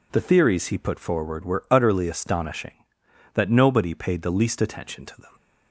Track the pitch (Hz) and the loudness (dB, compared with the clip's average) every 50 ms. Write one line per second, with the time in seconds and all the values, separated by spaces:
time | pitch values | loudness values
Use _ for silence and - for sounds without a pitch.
0 | _ _ - 110 - - 180 180 165 120 92 85 - - - 92 - - 90 - | _ _ -4 -2 2 4 4 6 6 4 2 0 -2 -4 -6 -4 -4 -6 -6 -6
1 | - - 87 80 78 80 80 80 82 87 92 - _ _ 127 131 120 113 101 92 | -4 -4 -4 -4 -4 -6 -8 -8 -6 -4 -4 -4 _ _ 4 4 6 4 2 2
2 | 87 85 82 - - - 98 85 80 78 - - - - _ _ _ _ _ _ | 0 -2 -4 -8 -4 -4 -4 -2 -2 -6 -8 -10 -14 -16 _ _ _ _ _ _
3 | _ _ _ _ _ _ _ 110 101 92 117 123 131 135 131 117 87 87 80 _ | _ _ _ _ _ _ _ -2 0 2 4 4 4 6 4 2 0 -2 -6 _
4 | - - 90 85 85 90 87 98 113 113 - - 110 101 - - - - - - | -4 -4 -4 -4 -4 -2 0 0 0 0 0 -2 -4 -4 -4 -14 -14 -14 -16 -16
5 | 69 - - - - - _ _ _ _ _ _ _ _ | -16 -20 -20 -20 -20 -20 _ _ _ _ _ _ _ _